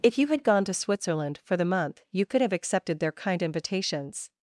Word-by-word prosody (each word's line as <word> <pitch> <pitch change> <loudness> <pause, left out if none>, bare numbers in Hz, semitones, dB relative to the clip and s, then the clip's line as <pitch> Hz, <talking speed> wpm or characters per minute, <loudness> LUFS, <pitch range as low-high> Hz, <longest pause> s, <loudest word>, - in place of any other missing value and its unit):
If 235 +2 +6
you 280 - +6
had 300 -1 +1
gone 205 -3 +5
to 190 - -3
Switzerland 165 -7 -1
for 185 - 0
the 180 - +1
month, 175 -4 -1
you 195 +2 +1
could 260 +5 +1
have 245 -4 +3
accepted 180 -2 -1
their 160 -2 0
kind 180 +3 -2
invitations. 165 -2 -3
185 Hz, 210 wpm, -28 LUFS, 165-200 Hz, -, If